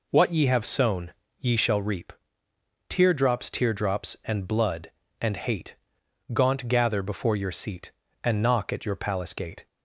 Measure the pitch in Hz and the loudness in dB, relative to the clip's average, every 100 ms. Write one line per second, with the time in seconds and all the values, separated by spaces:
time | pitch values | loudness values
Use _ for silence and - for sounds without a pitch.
0 | _ 143 180 165 135 127 - - 120 95 | _ 4 4 4 2 2 0 2 2 0
1 | 87 _ _ _ 123 113 - 104 101 95 | -6 _ _ _ -2 0 2 0 0 -4
2 | - - _ _ _ _ _ _ _ - | -6 -20 _ _ _ _ _ _ _ 2
3 | 185 147 131 123 - - 120 104 104 98 | 4 4 2 2 -2 0 0 0 0 0
4 | - - - 107 92 110 107 82 78 _ | -2 -6 -2 -2 0 0 0 -2 -10 _
5 | _ _ 113 98 - 104 - - _ _ | _ _ -4 -2 -4 -4 -6 -20 _ _
6 | _ _ - 123 131 135 120 120 120 104 | _ _ -4 0 2 0 0 2 2 0
7 | 95 101 117 107 98 - - 92 - _ | -4 -2 0 0 -2 -2 -4 -6 -12 _
8 | _ _ 120 104 117 120 - - 107 98 | _ _ -2 2 2 2 0 -6 -4 -4
9 | - 95 87 - 85 - - _ | -4 -4 -4 -4 -6 -8 -20 _